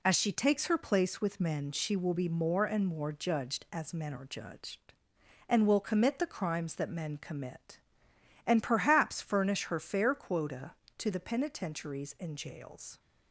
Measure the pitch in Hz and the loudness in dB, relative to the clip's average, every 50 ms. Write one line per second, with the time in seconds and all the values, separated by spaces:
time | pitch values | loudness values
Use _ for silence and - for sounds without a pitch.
0 | _ 190 180 - - 208 196 - - 277 302 - - - 339 320 - - 214 190 | _ 4 2 4 0 0 -2 2 2 2 2 2 2 0 0 0 2 2 2 2
1 | 185 185 - - 220 196 - - 180 165 156 147 143 143 147 - - - 208 185 | 2 2 0 -2 -2 -2 0 0 -2 0 0 -2 -4 -4 -4 -4 -2 0 0 0
2 | 180 180 175 170 185 165 165 165 165 165 175 190 208 - - 214 196 185 165 156 | 0 0 0 0 0 0 0 0 2 2 2 2 2 2 2 0 0 0 0 -2
3 | 147 151 151 - - 185 165 143 127 127 - - - _ - 170 156 - - 165 | -4 -4 -4 -4 -2 -2 0 0 -2 -4 -8 -10 -10 _ -8 -8 -6 -6 -6 -6
4 | 156 147 143 123 135 135 - 113 107 92 80 - - - - _ _ - - _ | -6 -6 -6 -8 -10 -10 -10 -10 -10 -12 -14 -12 -14 -14 -14 _ _ -20 -20 _
5 | _ _ _ _ _ - - - - - - 226 214 208 208 202 - - 220 208 | _ _ _ _ _ -20 -20 -20 -2 2 4 4 6 6 6 4 4 2 2 4
6 | 226 269 294 - 349 - - - 196 170 165 170 165 156 - - 165 101 170 170 | 4 4 2 0 -4 -4 -2 -2 -2 0 0 0 -2 -4 -4 -4 -4 -4 -4 -6
7 | 160 151 151 147 - - 160 143 135 127 - - _ - - - _ _ _ _ | -4 -6 -6 -8 -8 -8 -6 -6 -6 -8 -10 -14 _ -20 -20 -20 _ _ _ _
8 | _ _ _ _ _ _ - - _ - 233 226 - - 240 202 175 269 302 302 | _ _ _ _ _ _ -20 -8 _ 4 4 4 4 4 2 4 6 6 6 6
9 | 214 - - - - - 208 196 190 196 202 - - - 175 156 - - - 196 | 6 2 -4 -10 -4 0 2 2 4 2 0 0 -2 -2 -4 -4 -2 -2 0 2
10 | 208 247 277 - - - 185 165 151 143 143 127 135 139 - _ _ - _ - | 2 2 0 -2 -4 -2 -2 -2 -2 -2 -6 -8 -10 -12 -14 _ _ -20 _ -4
11 | - 220 175 180 - - 240 233 277 311 - - 190 160 151 - - 151 139 139 | -4 -2 -2 -2 -4 -2 0 0 0 -2 -2 -4 -6 -4 -4 -6 -8 -6 -6 -6
12 | 143 - - _ 185 165 151 143 - 135 - - 123 - - - - - - _ | -6 -8 -8 _ -8 -6 -6 -6 -8 -10 -10 -10 -14 -14 -14 -14 -16 -16 -16 _
13 | _ _ _ _ _ _ | _ _ _ _ _ _